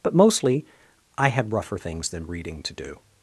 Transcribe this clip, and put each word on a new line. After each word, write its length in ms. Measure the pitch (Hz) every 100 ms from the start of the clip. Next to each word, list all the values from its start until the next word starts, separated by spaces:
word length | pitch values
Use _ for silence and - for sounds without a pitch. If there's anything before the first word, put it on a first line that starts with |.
But 120 | -
mostly 500 | 165 214 - 131 135 - _ _ _ _ -
I 120 | 139
had 240 | 127 110
rougher 240 | 107 -
things 340 | 101 87 82 -
than 180 | 85 80
reading 360 | 87 82 78
to 100 | -
do. 260 | - 69 71 _ _